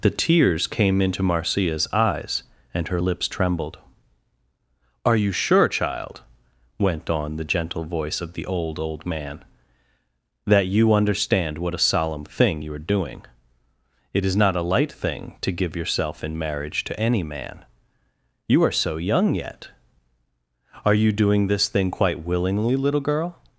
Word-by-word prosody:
The - - +5
tears 125 - +3
came 95 -3 +2
into 95 -1 0
Marcia's 85 -2 +1
eyes 110 0 +1 0.3
and 85 0 -2
her 90 -1 -1
lips 90 0 0
trembled. 90 -4 -2 1.3
"Are 120 -2 +5
you 100 -2 +1
sure, - - +5
child," - - -4 0.6
went 90 -6 -1
on 75 -1 -2
the 80 -1 -2
gentle 85 -1 -2
voice 80 -1 -3
of 85 0 -8
the - - -7
old 85 -4 -3
old 80 0 -5
man, 75 -4 -6 1.0
"that 100 -3 +5
you 110 +3 +4
understand 95 -6 +1
what 90 0 -3
a 85 - +3
solemn 80 -2 +1
thing 75 +1 +1
you 75 0 -8
are 75 +7 -3
doing? 95 -10 -2 0.9
It 95 0 0
is 95 -1 +1
not 100 -3 +4
a 85 0 -2
light 90 - +2
thing - - -6
to 95 - 0
give 85 -2 -3
yourself 80 -2 -2
in 80 +1 -6
marriage 75 -2 -3
to - - -6
any 115 -3 +1
man. 75 -2 -9 0.8
You - - +6
are - - +1
so 80 - 0
young 145 - +2
yet! - - -7 1.2
Are 105 0 +5
you 110 0 +3
doing 100 -1 +3
this 100 0 +2
thing 95 -3 +1
quite 90 -4 -1
willingly, 95 +7 0
little 140 +2 +1
girl? 155 +4 -2
90 Hz, 160 wpm, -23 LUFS, 80-100 Hz, 1.3 s, You